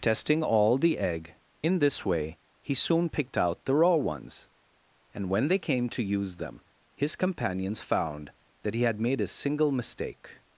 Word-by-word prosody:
Testing 150 +8 +3
all 110 -1 +4
the 165 +2 +3
egg 80 -1 -3 0.3
in 175 +4 +2
this 145 -5 +2
way 80 0 -1 0.2
he 140 - -3
soon 165 +5 +3
picked 150 -5 -3
out 85 -1 0
the 135 - +2
raw 170 +3 +6
ones, 75 - -3 0.6
and 100 -2 -5
when 105 +10 +2
they 190 +2 +4
came 125 -8 0
to 120 - -2
use 100 -3 -2
them - - -9 0.3
his 145 +2 +1
companions 100 - -2
found 75 -2 -2 0.3
that 105 +1 -2
he 120 - 0
had 115 -3 +1
made 125 +4 +1
a - - 0
single 150 +1 +1
mistake. 125 -3 -4
120 Hz, 175 wpm, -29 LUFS, 95-150 Hz, 0.6 s, raw